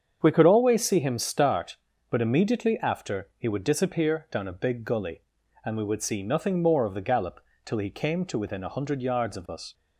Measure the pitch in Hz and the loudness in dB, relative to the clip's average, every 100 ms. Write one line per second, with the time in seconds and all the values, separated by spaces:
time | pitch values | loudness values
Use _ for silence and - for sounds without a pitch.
0 | _ _ 160 156 160 220 247 233 - 185 | _ _ 4 8 8 8 6 2 2 0
1 | 135 120 - - 143 92 - - _ _ | 0 -2 -4 2 2 2 -4 -16 _ _
2 | _ 127 117 135 208 240 226 220 131 98 | _ 0 2 2 2 0 0 0 -2 -4
3 | - 98 92 _ 120 101 98 147 185 170 | -6 -8 -8 _ -4 -2 0 0 0 0
4 | 156 156 - 113 98 90 131 120 113 113 | -2 -2 -4 -6 -6 -4 -4 -4 -2 -2
5 | 90 - _ _ _ _ 117 110 104 107 | -2 -10 _ _ _ _ -6 -4 -2 -4
6 | - 107 98 151 208 180 165 156 110 98 | -4 -6 -2 -2 -2 0 2 2 0 -4
7 | 98 123 87 - _ _ - 113 101 - | 0 0 -2 -10 _ _ -6 -4 -4 -4
8 | 151 175 180 120 101 98 90 - 143 139 | -4 -2 -4 -4 -4 -6 -6 -6 -6 -4
9 | 127 123 117 101 85 82 - - _ | -2 -2 -2 -6 -10 -12 -14 -20 _